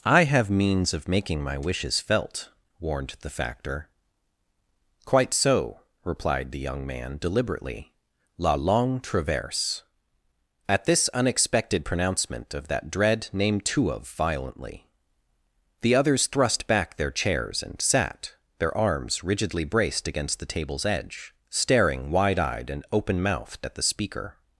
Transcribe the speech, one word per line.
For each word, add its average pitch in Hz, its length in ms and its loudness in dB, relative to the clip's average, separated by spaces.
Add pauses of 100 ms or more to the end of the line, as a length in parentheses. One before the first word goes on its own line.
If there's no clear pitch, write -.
"I 156 200 6
have 135 260 4
means 98 440 2
of 80 140 -6
making 87 360 0
my 69 160 -4
wishes 71 400 -2
felt," - 500 -2 (300)
warned 71 420 -6
the 73 80 -10
Factor. 67 640 -8 (1120)
"Quite 131 300 2
so," 87 460 2 (240)
replied 67 480 -2
the 67 80 -8
young 67 260 -6
man, 65 320 -8
deliberately, 95 720 -4 (460)
"La 82 160 2
Longue 117 480 2
Traverse." - 800 -2 (880)
At 98 160 4
this 165 240 2
unexpected 120 760 2
pronouncement 92 680 -2
of 71 140 -8
that 76 240 -4
dread 110 400 2
name 101 280 2
two - 300 0
of 57 160 -8
violently; 69 800 -4 (960)
the 120 160 6
others 139 320 4
thrust - 400 0
back 104 280 2
their 73 140 0
chairs 67 500 -2
and - 220 -10
sat, - 540 0 (240)
their - 160 0
arms 78 480 0
rigidly 87 400 0
braced 87 420 0
against 73 320 -4
the - 80 -10
table's 71 380 -6
edge, - 500 -4 (160)
staring 73 640 2
wide 95 260 4
eyed 62 320 -2
and 71 220 -6
open 104 280 0
mouthed - 460 -4
at - 120 -8
the - 60 -6
speaker. - 540 -4 (240)